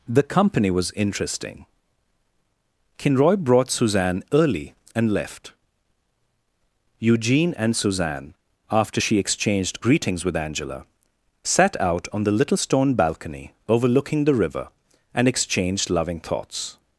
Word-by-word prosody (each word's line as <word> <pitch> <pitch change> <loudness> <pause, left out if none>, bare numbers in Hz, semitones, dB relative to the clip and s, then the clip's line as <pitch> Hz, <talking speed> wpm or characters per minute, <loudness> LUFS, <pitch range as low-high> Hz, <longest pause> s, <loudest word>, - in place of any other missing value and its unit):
The 135 +4 +3
company 160 - +2
was 90 0 -1
interesting. 100 -2 -4 1.3
Kinroy 145 +7 +3
brought 125 -7 +3
Suzanne 100 -6 0
early 145 - +1 0.2
and 115 -1 +1
left. 100 - -6 1.5
Eugene 115 +9 +2
and 110 +1 0
Suzanne, 80 -10 -2 0.4
after 110 +2 0
she 110 0 +2
exchanged 95 -1 -1
greetings 110 - +1
with 90 - -2
Angela, 75 -4 -6 0.6
sat - - +3
out 85 0 -1
on 105 +1 -3
the 105 - +1
little 140 - +2
stone 135 -7 +2
balcony 80 -6 -3 0.2
overlooking 130 +6 +2
the 150 -2 +4
river 110 - -2 0.4
and 120 +1 +1
exchanged 95 -7 0
loving 85 -1 -2
thoughts. - - -7
110 Hz, 115 wpm, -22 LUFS, 90-130 Hz, 1.5 s, the